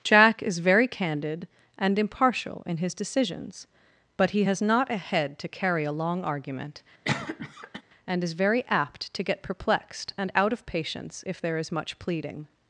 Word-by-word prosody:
Jack 215 Hz, +1 st, +9 dB
is 210 Hz, -6 st, -2 dB
very 185 Hz, +8 st, +6 dB
candid 160 Hz, -4 st, -4 dB, 0.3 s
and 195 Hz, +1 st, +2 dB
impartial 215 Hz, +3 st, +1 dB
in 175 Hz, -2 st, -4 dB
his 180 Hz, +1 st, -3 dB
decisions, 240 Hz, +5 st, -3 dB, 0.5 s
but 190 Hz, -1 st, +4 dB
he 205 Hz, +1 st, +3 dB
has 195 Hz, +1 st, +1 dB
not 230 Hz, +5 st, +3 dB
a 230 Hz, -, -1 dB
head 155 Hz, -5 st, -1 dB
to 170 Hz, -, -7 dB
carry 175 Hz, -2 st, 0 dB
a 150 Hz, -, -2 dB
long 170 Hz, +4 st, -2 dB
argument, 145 Hz, 0 st, -6 dB, 1.2 s
and 180 Hz, -1 st, -1 dB
is 170 Hz, -2 st, -3 dB
very 210 Hz, +8 st, +2 dB
apt -, -, -1 dB
to -, -, -4 dB
get -, -, -2 dB
perplexed -, -, -2 dB
and 195 Hz, -1 st, -3 dB
out 200 Hz, +4 st, +5 dB
of 245 Hz, -, -5 dB
patience 165 Hz, -3 st, -6 dB
if 185 Hz, -3 st, -7 dB
there 165 Hz, -2 st, -2 dB
is 160 Hz, 0 st, -5 dB
much 155 Hz, -3 st, -5 dB
pleading. 150 Hz, -3 st, -6 dB
185 Hz, 170 wpm, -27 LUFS, 160-205 Hz, 1.2 s, Jack